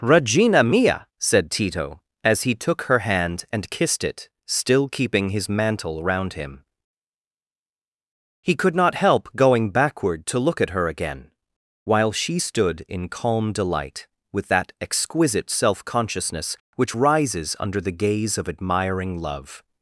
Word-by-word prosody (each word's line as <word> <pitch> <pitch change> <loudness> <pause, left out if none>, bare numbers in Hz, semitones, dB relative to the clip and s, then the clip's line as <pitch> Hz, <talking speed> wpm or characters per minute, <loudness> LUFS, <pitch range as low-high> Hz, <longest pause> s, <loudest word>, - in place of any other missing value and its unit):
"Regina 160 - +6
mia!" 120 - +3
said - - +3
Tito, - - -3 0.2
as 110 -1 +4
he 125 -2 +1
took 170 -1 -2
her 125 -2 +3
hand 85 -6 -1
and - - -5
kissed - - 0
it, - - -6 0.2
still 135 +2 +2
keeping 110 -8 0
his 100 -1 -3
mantle 105 -6 -2
round 95 0 -1
him. 70 -3 -11 1.8
He 180 - +2
could 185 -2 +1
not 180 -1 +4
help 195 +1 +2
going 125 -5 +4
backward 120 - 0
to 125 - 0
look 170 +7 0
at - - +2
her 90 -2 -1
again, 75 -5 -7 0.5
while 110 0 +3
she 170 - -1
stood 85 - -1
in 90 -2 -8
calm 110 0 -2
delight, 85 -9 -4 0.2
with - - -5
that - - +1
exquisite 160 -2 0
self - - +1
consciousness 120 -4 -3 0.2
which 125 -2 -1
rises 135 - +2
under 100 -1 -3
the 95 -3 -6
gaze 105 0 0
of - - -6
admiring 95 -1 -3
love. 70 -4 -9
105 Hz, 145 wpm, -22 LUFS, 90-130 Hz, 1.8 s, Regina